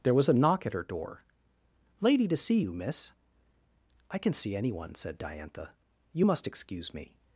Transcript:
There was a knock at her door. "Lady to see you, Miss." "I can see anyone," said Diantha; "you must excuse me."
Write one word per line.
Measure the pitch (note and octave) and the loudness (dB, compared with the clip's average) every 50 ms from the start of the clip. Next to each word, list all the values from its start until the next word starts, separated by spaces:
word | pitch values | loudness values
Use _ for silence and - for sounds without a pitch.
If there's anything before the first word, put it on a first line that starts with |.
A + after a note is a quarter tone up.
| - | 4
There | C3 B2 | 4 4
was | C3+ C#3 - | 6 6 6
a | C#3+ | 6
knock | A#2+ C#3+ D#3 F#3 F#3 - | 6 6 4 4 2 -2
at | - - | -6 -6
her | F#2 E2+ | -6 -8
door. | - F#2+ E2 - - - - _ _ _ _ _ _ _ _ _ _ _ _ _ _ _ _ | -6 -6 -6 -6 -8 -10 -16 _ _ _ _ _ _ _ _ _ _ _ _ _ _ _ _
"Lady | G3 A#3+ C#4+ C4 A#3 | 2 4 4 4 4
to | F#3 E3 | 2 2
see | D3 - - A3+ A3+ | 0 2 2 2 2
you, | D#3+ F#2 | 2 0
Miss." | E2+ F2+ F2+ A#2+ - - - - _ _ _ _ _ _ _ _ _ _ _ _ _ _ _ _ _ _ _ _ | -4 -6 -6 -4 -4 -6 -8 -10 _ _ _ _ _ _ _ _ _ _ _ _ _ _ _ _ _ _ _ _
"I | - G3 | -10 -2
can | - A3+ | 0 0
see | D3+ - - G#2+ G2 | 0 0 -2 -2 -4
anyone," | G2 A2 B2+ G2+ E2 E2 D#2+ - | -2 -2 -2 -4 -4 -10 -8 -6
said | - - F2+ D#2+ - | -6 -6 -6 -6 -8
Diantha; | D#2 D2 D#2 D2+ D2+ D#2 - E2 D#2+ - _ _ _ _ _ _ _ _ | -10 -10 -10 -10 -14 -14 -12 -14 -14 -14 _ _ _ _ _ _ _ _
"you | _ D#3+ | _ 2
must | F#3+ G#3 F3 - - | 2 2 2 0 -2
excuse | G2+ - - - - F#2+ F2 E2+ - | -4 -6 -6 -8 -8 -8 -8 -8 -8
me." | - D2+ C#2+ - _ _ _ _ _ | -10 -12 -14 -16 _ _ _ _ _